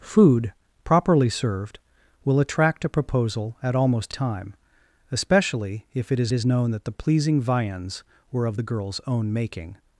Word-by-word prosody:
Food, 125 - +6 0.3
properly 165 -6 +5
served, 105 -3 -4 0.5
will 135 0 +4
attract 155 +3 +2
a 165 - -1
proposal 115 -7 -2
at 125 0 -1
almost 125 -5 +1
time, 100 -7 -6 0.6
especially 110 - +1
if 125 0 -5
it 135 - +1
is 125 0 0
is 125 -1 0
known 125 -2 +2
that 105 -2 -6
the 120 - -6
pleasing 155 +4 +1
viands 100 -7 -3 0.3
were 120 -2 -1
of 110 -1 -5
the 120 - -3
girl's 105 -4 -5
own 115 -4 -1
making. 100 -5 -6
120 Hz, 155 wpm, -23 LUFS, 105-135 Hz, 0.6 s, Food